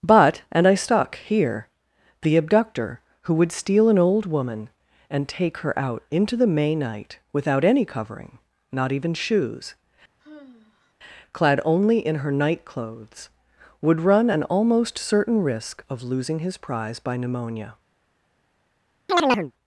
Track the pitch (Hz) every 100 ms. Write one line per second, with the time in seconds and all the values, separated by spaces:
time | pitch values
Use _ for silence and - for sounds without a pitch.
0 | - 220 147 - _ - 185 196 - 226
1 | - - - 214 139 107 - _ _ _
2 | _ _ 156 165 156 208 220 - 110 127
3 | _ _ - 160 170 - - 202 226 202
4 | 175 208 202 151 123 110 110 _ _ _
5 | _ 139 143 - 175 - 151 - 135 117
6 | _ 160 208 240 240 151 147 156 127 107
7 | - - _ 143 147 135 170 269 214 117
8 | 110 110 - - _ _ _ 131 131 139
9 | 165 160 - 214 120 117 - - _ _
10 | _ _ 302 302 277 233 220 _ _ _
11 | - - _ - 151 139 - 170 208 233
12 | - 156 143 139 147 170 - - 113 113
13 | 107 - - _ _ _ - _ 151 160
14 | 175 202 233 160 - 185 233 233 233 -
15 | - 208 202 226 156 110 - - - 123
16 | 123 131 127 160 175 - - 117 110 117
17 | 127 123 123 123 117 113 107 - _ _
18 | _ _ _ _ _ _ _ _ _ _
19 | - 349 294 220 147 _